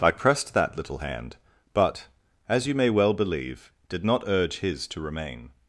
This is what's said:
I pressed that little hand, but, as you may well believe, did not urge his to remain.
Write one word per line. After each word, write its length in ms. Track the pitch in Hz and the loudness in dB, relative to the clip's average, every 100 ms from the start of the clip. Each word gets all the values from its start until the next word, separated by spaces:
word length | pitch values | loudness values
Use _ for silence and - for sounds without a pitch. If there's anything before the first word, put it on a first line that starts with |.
I 100 | 85 | 4
pressed 420 | - - 147 - | 4 2 2 0
that 220 | 107 80 | 0 0
little 240 | - - 69 | -4 -8 -8
hand, 380 | 73 60 58 - _ _ _ | -6 -8 -10 -16 _ _ _
but, 340 | - 92 - - _ _ _ - | 2 2 0 -20 _ _ _ -2
as 180 | 123 135 | -2 0
you 80 | |
may 160 | 139 123 | 2 2
well 220 | 104 101 | 4 4
believe, 580 | 101 98 78 65 64 - _ _ | 2 -2 -2 -6 -12 -18 _ _
did 160 | 90 | -4
not 200 | 104 123 - | 0 0 2
urge 320 | 98 85 - | 2 0 0
his 280 | 98 69 - | -4 -4 -8
to 120 | - | -8
remain. 500 | 76 78 78 60 60 _ | -6 -6 -8 -12 -18 _